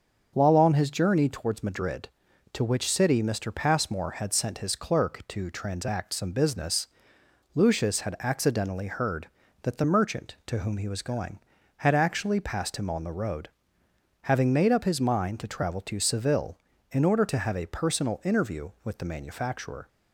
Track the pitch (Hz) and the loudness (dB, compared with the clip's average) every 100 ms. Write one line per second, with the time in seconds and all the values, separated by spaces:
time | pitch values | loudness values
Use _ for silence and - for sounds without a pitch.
0 | _ _ _ 135 147 160 160 147 143 - | _ _ _ 4 6 8 8 6 2 2
1 | 175 185 143 - 117 107 104 92 90 64 | 2 4 2 0 -4 -2 -4 -2 -4 -4
2 | - _ _ _ _ - 117 123 - - | -10 _ _ _ _ -4 0 0 0 2
3 | 185 123 110 113 117 - 147 156 - 98 | 4 4 2 -2 -6 -2 2 2 0 -4
4 | 87 - 104 - 113 98 98 - - 165 | -4 -6 -2 -2 -2 -6 -6 -6 0 2
5 | 95 - - 104 90 - 104 87 95 104 | 2 -2 -10 -6 -6 -6 -6 -4 -4 -6
6 | - - 95 101 151 110 85 - - _ | -6 -6 -4 0 0 0 -4 -4 -6 _
7 | _ _ _ _ _ 139 220 214 107 - | _ _ _ _ _ 4 4 4 0 0
8 | 104 - 123 135 147 117 98 92 98 - | -4 -4 -4 2 2 2 -2 -2 -6 -4
9 | 120 80 - _ _ _ - - 151 202 | -4 -4 -10 _ _ _ -6 0 2 2
10 | 220 - - - - 113 104 101 101 98 | 2 -4 -12 -18 -6 -4 -2 -4 -4 -6
11 | - 123 87 98 _ _ _ _ 143 147 | -4 -4 -6 -10 _ _ _ _ 2 4
12 | 165 - 202 208 - 101 90 - 98 80 | 2 0 -2 -2 -2 -4 -4 -4 -4 -4
13 | 82 82 110 78 - _ _ _ _ _ | -4 -4 -4 -4 -8 _ _ _ _ _
14 | _ _ - 135 127 135 202 233 196 156 | _ _ 2 4 4 4 4 4 2 0
15 | 123 117 92 110 110 - 90 90 - 101 | 2 2 0 -4 -8 -4 -4 -4 -6 -2
16 | - 117 131 139 62 - _ _ _ 135 | -2 0 2 0 -2 -14 _ _ _ 2
17 | 160 220 214 127 113 95 85 - 165 - | 4 4 2 0 0 -2 -6 -2 -2 0
18 | 135 101 180 220 123 76 82 _ - - | -2 -2 0 0 0 -4 -8 _ -10 -6
19 | 87 78 71 - 123 - - - - _ | -6 -6 -8 -6 -6 -6 -10 -12 -14 _
20 | _ | _